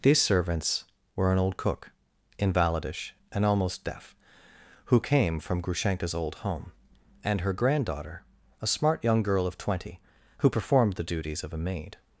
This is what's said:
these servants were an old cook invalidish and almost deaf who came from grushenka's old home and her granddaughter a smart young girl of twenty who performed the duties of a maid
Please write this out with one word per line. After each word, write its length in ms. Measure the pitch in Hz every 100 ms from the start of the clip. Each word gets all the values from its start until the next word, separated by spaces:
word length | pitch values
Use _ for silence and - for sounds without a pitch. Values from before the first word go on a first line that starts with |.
these 180 | 135 151
servants 640 | - 95 87 82 - - - _ _
were 160 | - 92
an 60 | 92
old 200 | 92 -
cook 340 | 101 71 - _ _ _ _ -
invalidish 720 | 98 90 85 82 73 - - _ _
and 140 | 101
almost 380 | 104 101 90 -
deaf 320 | - - - _ _ - - - - -
who 140 | - 120
came 400 | - 143 90 80
from 220 | - 87
grushenka's 540 | 87 87 104 92 85
old 200 | 82 80
home 360 | - 104 80 - _ _ - _ -
and 180 | - 101
her 120 | 95
granddaughter 720 | 92 123 147 104 73 73 82 _ _ _ _
a 60 | -
smart 360 | - 151 160
young 180 | 117 113
girl 240 | 101 98
of 120 | 92 -
twenty 420 | - 92 - 90 _ _ _ -
who 100 | 139
performed 440 | 117 - 135 113
the 100 | 95
duties 400 | 85 82 78 78
of 100 | 78
a 40 | 80
maid 400 | 85 90 78 - _ _